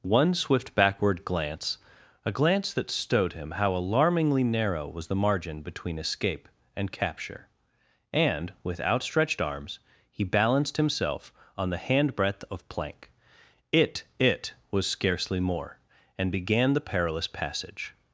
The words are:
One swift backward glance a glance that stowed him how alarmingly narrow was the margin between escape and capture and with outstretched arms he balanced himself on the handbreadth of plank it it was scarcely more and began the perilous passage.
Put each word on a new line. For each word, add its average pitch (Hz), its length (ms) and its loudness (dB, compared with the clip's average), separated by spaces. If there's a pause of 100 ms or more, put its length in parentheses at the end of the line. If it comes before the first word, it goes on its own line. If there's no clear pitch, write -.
One 131 320 4
swift - 400 0
backward 98 520 2
glance 78 520 -4 (480)
a 110 60 0
glance 170 420 2
that 117 160 -2
stowed 95 440 0
him 78 180 -8
how 95 240 2
alarmingly 139 680 2
narrow 107 440 0
was 80 200 -8
the 95 80 -2
margin 92 460 0
between 80 380 -6
escape - 500 -4 (260)
and 101 160 -4
capture - 580 -6 (600)
and 95 400 0 (120)
with 90 160 -4
outstretched 127 640 0
arms 73 360 -4 (320)
he - 140 -4
balanced 113 540 2
himself 101 540 0 (260)
on 92 120 -2
the 87 80 -2
handbreadth 127 720 0
of - 200 -10
plank - 420 -8 (640)
it - 300 2 (140)
it - 360 0 (180)
was 98 140 0
scarcely 92 540 -2
more 87 400 -2 (380)
and 95 140 -2
began 104 400 2
the 139 80 2
perilous 85 480 -2
passage. - 680 -8 (200)